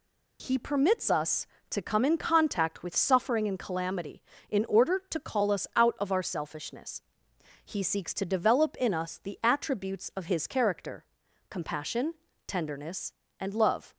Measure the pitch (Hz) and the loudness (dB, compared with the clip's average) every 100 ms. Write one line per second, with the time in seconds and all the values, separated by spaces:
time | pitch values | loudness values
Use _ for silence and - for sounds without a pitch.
0 | _ _ _ _ - 262 - 277 294 466 | _ _ _ _ -2 -2 0 2 4 4
1 | - 170 165 - - _ _ - - 214 | 2 2 2 -4 -6 _ _ -6 0 2
2 | 262 320 - 330 311 - 160 - 180 - | 4 2 4 4 4 2 -2 -2 -6 -2
3 | - 254 - 233 214 190 - 180 180 190 | 4 2 4 0 0 -4 -4 -4 -2 -4
4 | 156 - _ - - 202 - 208 254 370 | -6 -12 _ -20 -2 0 4 4 4 0
5 | _ 302 - 214 208 202 - - 233 - | _ -8 -2 0 0 0 0 4 4 2
6 | 190 185 180 165 151 156 - 120 - - | 0 0 0 -6 -6 -10 -12 -12 -14 -16
7 | _ _ _ _ - - - 202 185 208 | _ _ _ _ -20 -20 -8 -4 -2 -2
8 | 170 - 175 185 196 254 311 - 247 165 | -4 -6 -2 2 4 4 2 2 -2 0
9 | 165 - - - 226 277 - 226 190 190 | -4 -10 -12 -2 0 0 -2 -4 -4 -8
10 | - - 165 165 - 262 226 170 - 101 | -8 -10 -2 -2 0 0 0 0 -8 -12
11 | _ _ _ _ _ - 160 151 151 233 | _ _ _ _ _ -8 -6 -6 -4 -2
12 | 294 320 _ _ - 185 156 143 151 190 | -2 -4 _ _ -6 -4 -4 -6 -8 -8
13 | - _ _ _ 190 208 208 90 - | -10 _ _ _ -6 2 2 2 -8